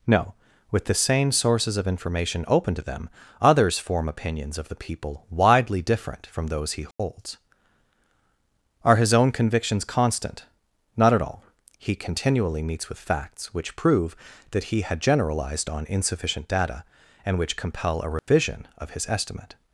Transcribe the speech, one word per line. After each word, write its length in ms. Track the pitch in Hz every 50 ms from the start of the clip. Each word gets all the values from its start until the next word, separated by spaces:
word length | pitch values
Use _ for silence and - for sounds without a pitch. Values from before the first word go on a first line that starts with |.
| _
No: 260 | - 113 87 82 - - _ _ _ _ _ _ _
with 140 | - 98 -
the 80 | - 104
same 400 | - - - 131 135 139 139 -
sources 420 | - - 120 117 113 - 113 101
of 100 | 104 95
information 600 | 95 92 90 - 87 87 85 85 - - 87 80
open 260 | - 123 170 - - 85
to 60 | -
them, 280 | - - - - - - _ - - - - _
others 380 | - 139 156 147 110 87 - -
form 280 | - - 92 85 80
opinions 500 | 78 76 - - 87 80 78 69 71 76
of 120 | 80 78 -
the 60 | -
people 500 | - - - 82 - - 76 71 73 _ _
widely 520 | 82 82 95 107 120 131 123 - 101 92
different 440 | 85 - 113 - - - - - -
from 220 | - - - 80
those 260 | 78 80 76 76 76 -
he 100 | - 78
holds. 540 | - _ - 107 82 - - _ - - _ _ _ _ _ _ _ _ _ _ _ _ _ _ _ _ _ _ _ _ _ _ _ _ _ _ _ _ _ -
Are 100 | 117 113
his 180 | 110 117 104 117
own 180 | 117 127 135
convictions 520 | - - 120 110 113 117 - - 110 101 -
constant? 640 | - - 127 123 113 - - - - - - - _ _ _ _ _ _ _ _ _ _
Not 160 | 110 113 117
at 100 | 120 104
all: 220 | 85 - - - _ _ _ _ _ _ _
he 180 | _ - - 98
continually 680 | - - - 85 - - 135 139 123 104 85 78 76 78
meets 240 | 80 80 78 -
with 100 | - -
facts 560 | - - - 90 73 71 - _ - - - -
which 220 | 85 80 - -
prove 400 | - - 165 151 101 82 80 - - - - - - - -
that 200 | - 101 - -
he 80 | 113 110
had 220 | 95 - 87 78
generalized 680 | - 127 147 147 101 78 76 78 67 67 76 78 -
on 180 | - 78 76 78
insufficient 600 | - 98 95 92 - - - - - - 85 80
data; 380 | - 98 95 90 - 60 - - _ _ _ _ _ _ _ _
and 120 | 98 92
which 200 | 90 82 - -
compel 440 | - - 87 - - - 87 82 82
a 80 | - 78
revision 600 | 78 78 _ - 139 160 - - 104 104 - - _
of 140 | - - -
his 140 | - - - -
estimate. 460 | 110 98 - - - - - _ - _ _ _